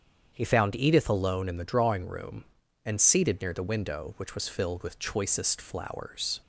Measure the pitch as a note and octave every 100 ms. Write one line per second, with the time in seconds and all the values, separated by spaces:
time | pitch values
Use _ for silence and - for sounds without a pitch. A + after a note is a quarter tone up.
0 | _ _ _ - A#2 A#2+ G2+ - C#3+ D#3+
1 | - G#2 F#2+ F#2 F#2+ E2+ F2 B2 A#2 G2
2 | F2+ F2+ E2 G#2+ - _ _ _ A2+ G#2
3 | - F3+ D#3+ F#2+ F#2 E2+ F2+ A2+ E2+ D2
4 | C#2 - F#2+ - - - F2 F2+ E2+ -
5 | - G#2+ G2 - - - - - - -
6 | - - - -